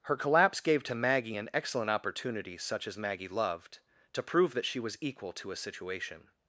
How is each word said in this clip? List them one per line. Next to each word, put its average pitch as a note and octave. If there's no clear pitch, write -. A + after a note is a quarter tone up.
Her D3
collapse D#3+
gave D3+
to A#2+
Maggie A#2
an G#2
excellent A#2+
opportunity, G2+
such -
as G2
Maggie G2
loved, F2+
to B2+
prove E3+
that B2
she -
was A2+
equal A2+
to -
a F2+
situation. F2+